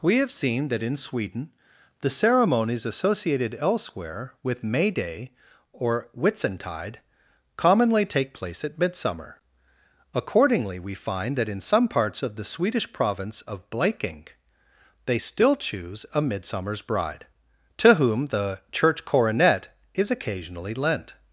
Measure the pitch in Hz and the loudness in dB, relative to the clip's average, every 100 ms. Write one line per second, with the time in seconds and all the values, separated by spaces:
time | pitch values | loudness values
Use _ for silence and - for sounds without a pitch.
0 | 160 240 269 - 131 117 147 113 113 139 | 2 2 0 -2 0 0 -2 -2 -2 -4
1 | - 123 101 110 156 _ _ _ _ _ | -4 -4 -4 -6 -10 _ _ _ _ _
2 | 135 - 220 254 220 123 113 120 113 - | -2 2 4 4 4 4 2 -2 -4 0
3 | 190 208 175 139 117 113 156 220 - - | 0 0 0 0 -2 0 0 0 -4 -10
4 | 82 90 127 _ 127 120 110 123 202 175 | -10 -10 -12 _ -4 -4 -2 0 0 0
5 | 87 82 127 _ _ _ _ - 120 117 | -6 -8 -14 _ _ _ _ -4 -2 -2
6 | - 117 170 220 123 95 92 80 90 110 | -4 -2 -2 0 -4 -4 -8 -8 -10 -12
7 | _ _ _ _ _ - 165 208 240 226 | _ _ _ _ _ 0 4 6 4 2
8 | 208 143 135 - 90 85 151 151 175 175 | 0 -2 -2 -6 -10 -6 -8 -2 -2 0
9 | - 82 71 - _ _ _ _ _ _ | -4 -4 -12 -20 _ _ _ _ _ _
10 | _ 127 - 208 269 214 104 92 95 95 | _ -6 2 4 4 2 -2 -6 -8 -8
11 | - 95 104 135 107 98 - 214 240 131 | -6 -4 -2 -2 -2 -4 2 2 4 2
12 | 107 - 123 104 101 - 190 233 - - | 0 -2 -6 -6 -8 -2 -2 -2 -4 0
13 | 113 95 98 - - 101 _ 113 170 226 | 0 0 -6 -8 -10 -12 _ 0 0 0
14 | 90 80 - _ _ _ _ _ _ _ | -8 -8 -20 _ _ _ _ _ _ _
15 | - 120 - - 240 285 - 98 87 104 | -2 0 0 4 4 4 -2 -8 -8 -10
16 | - 151 147 101 - 101 95 107 - 104 | -4 -2 0 -2 -4 -4 -4 -6 -2 -2
17 | 80 76 - _ _ _ _ - 233 185 | -2 -8 -18 _ _ _ _ 4 6 8
18 | 127 110 143 104 101 95 _ - 160 156 | 4 2 0 -2 -2 -4 _ 2 2 2
19 | - 135 113 110 170 98 - _ _ - | 0 2 4 4 4 4 -4 _ _ -4
20 | 202 254 - 95 82 87 92 120 147 147 | -2 -2 -4 -6 -8 -10 -8 -4 -2 -2
21 | - - _ | -6 -20 _